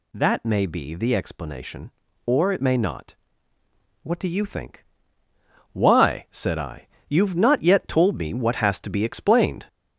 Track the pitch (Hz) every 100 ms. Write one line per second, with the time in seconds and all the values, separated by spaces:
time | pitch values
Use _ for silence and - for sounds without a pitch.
0 | _ 104 160 233 117 104 95 80 69 85
1 | 117 107 - - 78 67 - 69 95 _
2 | _ _ - 131 190 196 131 127 98 60
3 | - _ _ _ _ _ _ _ _ _
4 | 139 165 185 180 208 - 123 - _ _
5 | _ _ _ _ _ _ _ 90 123 247
6 | 123 55 - - - 80 69 58 _ _
7 | _ 147 202 170 226 294 156 190 - 160
8 | 185 123 78 107 113 123 107 95 107 95
9 | 110 - - 240 90 58 - _ _